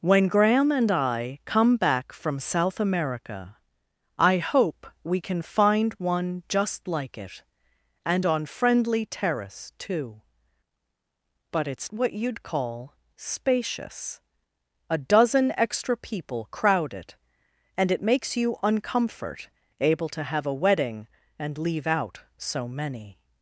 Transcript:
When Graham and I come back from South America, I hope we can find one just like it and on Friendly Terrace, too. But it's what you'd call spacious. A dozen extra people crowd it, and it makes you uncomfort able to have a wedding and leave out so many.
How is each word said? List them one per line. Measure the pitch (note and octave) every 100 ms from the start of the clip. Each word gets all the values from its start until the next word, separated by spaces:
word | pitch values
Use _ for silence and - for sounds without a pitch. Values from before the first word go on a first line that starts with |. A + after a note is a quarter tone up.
When | E3 G3 F#3+
Graham | G3+ G#3+ B3 C#4+
and | C#4+ A3+
I | E3+ C3 A#2 A#2+ C#3
come | - A3 A#3 A#3+
back | E3 B2+ -
from | - D#3+ C#3
South | - F3 F3+ -
America, | G3+ F3+ D3 B2 - G2+ F#2 - _ _ _ _ _ -
I | F3 F#3
hope | - C#4 F#3+ - - _
we | E3 F3+
can | - F3+
find | - - G#3 G#3+ A3 -
one | F3 F3 F3+ F3+ _
just | G3 G3+ - -
like | D#3+ C3+ -
it | F#2+ - _ _ _ _ _ _
and | - F3+ F3+
on | D#3 D3+
Friendly | - A#3+ A#3+ A#3 A3+
Terrace, | A3 - F#3 B2+ G2 - - _
too. | - F3 B2 G#2+ _ _ _ _ _ _ _ _ _ _ _ _ _
But | E3 D3
it's | C3+ -
what | G#3+ B3
you'd | G#3 A#3+ A3+
call | - D3+ B2 A#2 C3+ _ _ _
spacious. | - - - B3+ A3 - - - - - _ _ _ _ _ _ _
A | D#3+
dozen | C3+ G#3 A#3 C4+ C4 -
extra | A3+ - - A#3+
people | - G3+ - A#2+ A2
crowd | - G#3 F#3+ D3+
it, | G2 - _ _ _ _ _ _ -
and | F#3+
it | F#3+
makes | G#3 B3+ - A#3+
you | A#3 G#3
uncomfort | G#3 G#3+ - B3 A#3 - E2 D2 - _ _ _
able | D3 D#3 D#3+
to | -
have | C3+ D#3 C#3+
a |
wedding | C3+ F#3 F#3 B2+ A2 G#2+ _ _ -
and | D3+ D3
leave | E3 D#3+ D3
out | D#3+ G#2+ - _ _
so | - C#3 B2
many. | C3 D3+ B2 G#2 G2 _ _